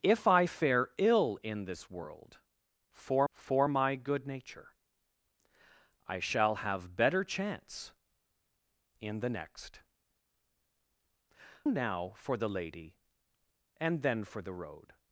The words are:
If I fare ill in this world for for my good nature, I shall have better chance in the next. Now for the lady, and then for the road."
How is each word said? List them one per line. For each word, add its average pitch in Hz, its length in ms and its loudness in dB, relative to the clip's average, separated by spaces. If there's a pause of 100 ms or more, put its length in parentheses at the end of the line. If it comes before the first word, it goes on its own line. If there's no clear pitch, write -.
If 208 220 4
I 180 220 6
fare 131 500 2
ill 190 460 4
in 107 220 -4
this 92 260 -10
world 80 480 -12 (500)
for 135 400 2
for 135 380 2
my 135 280 2
good 131 320 -4
nature, - 460 -12 (1300)
I 92 120 -4
shall 107 360 2 (120)
have 90 280 -4
better 151 280 4
chance - 680 -8 (1040)
in 107 200 -6
the 120 100 -4
next. - 520 -10 (1800)
Now 113 500 0
for 131 220 -4
the 110 100 0
lady, 85 480 -6 (800)
and 165 260 -2
then 120 220 0
for 104 180 -10
the 92 120 -8
road." 78 400 -12 (180)